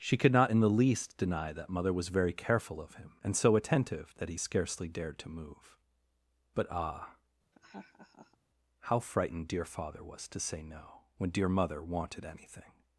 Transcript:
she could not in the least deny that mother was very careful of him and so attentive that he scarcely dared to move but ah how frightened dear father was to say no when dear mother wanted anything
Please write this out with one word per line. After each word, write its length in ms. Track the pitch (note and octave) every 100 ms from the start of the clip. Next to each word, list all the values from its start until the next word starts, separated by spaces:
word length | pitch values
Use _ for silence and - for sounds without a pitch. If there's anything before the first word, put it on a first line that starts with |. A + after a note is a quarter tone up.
she 140 | - B2+
could 140 | C3+
not 200 | B2+ B2+
in 120 | A2+
the 80 | A2
least 480 | G#2+ C3 A#2 - -
deny 340 | F#2 E2+ D#2
that 180 | D#2 D#2+
mother 240 | F2+ F#2
was 140 | F2+ F2
very 240 | F#2+ F2+
careful 480 | - - A#2 - D#2
of 160 | D2+
him 220 | - - _
and 140 | -
so 220 | F#2+ B2
attentive 580 | G#2+ - D3+ B2+ D#2+ D#2 -
that 120 | F2
he 80 |
scarcely 540 | E2 - G2+ E2+ - E2+
dared 300 | E2 D#2+ D2+
to 100 | E2+
move 500 | D#2+ D2+ - - _ _ _ _ _ _ _ _
but 160 | - -
ah 460 | F2 D#2+ E2 - - _ _ _ _ - - - _ - - - _ _ _ _ _
how 200 | - A#2+
frightened 460 | - - F2+ E2 D#2
dear 180 | F2+
father 380 | E2 - D#2 D2+
was 240 | D2+ - -
to 120 | F#2+
say 240 | - E2
no 420 | D#2 D#2+ - - _ _
when 100 | F#2
dear 180 | F#2+ F#2+
mother 360 | F#2+ F2 D2+
wanted 420 | D#2+ F2 D#2 -
anything 480 | D#2 E2+ - - - _ _